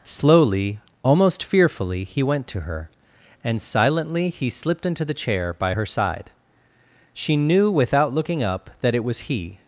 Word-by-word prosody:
Slowly, 105 -10 +4 0.2
almost 175 +8 +4
fearfully, 95 - +1
he 95 +9 -3
went 140 -1 -1
to 100 - -7
her, 80 -1 -9 0.5
and 115 -2 -2
silently 160 +11 +1
he 135 -7 -4
slipped 160 +10 -4
into 165 -3 -2
the 150 - -3
chair 90 -10 -3
by 95 0 -1
her 110 0 -2
side. - - -3 0.8
She 155 - 0
knew, 180 +8 +4
without 140 -2 +2
looking 155 -2 -2
up, 95 -3 -4
that 120 -2 +1
it 120 -1 0
was 120 -1 -2
he... 100 - -6
130 Hz, 160 wpm, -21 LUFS, 100-160 Hz, 0.8 s, Slowly